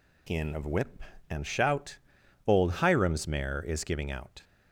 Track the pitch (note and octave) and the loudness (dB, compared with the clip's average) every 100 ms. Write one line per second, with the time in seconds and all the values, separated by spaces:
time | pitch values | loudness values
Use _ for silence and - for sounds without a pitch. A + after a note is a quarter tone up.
0 | _ _ - E2+ D2+ D#2 D2 E2+ - - | _ _ -4 -2 -2 -4 -2 -2 -2 -8
1 | - - - D#2 D2 - C3 C#3+ - - | -16 -16 -8 -8 -4 0 0 0 -6 -20
2 | _ _ _ _ - G2+ F2+ F2 F3 D#3+ | _ _ _ _ 4 6 6 4 4 4
3 | F#2 D#2 D#2 D2 C2+ C#2+ - D#2 - D2+ | 4 2 -2 -4 -2 -6 -4 -6 -4 -4
4 | C#2+ C2 B1+ - _ _ _ | -4 -6 -10 -20 _ _ _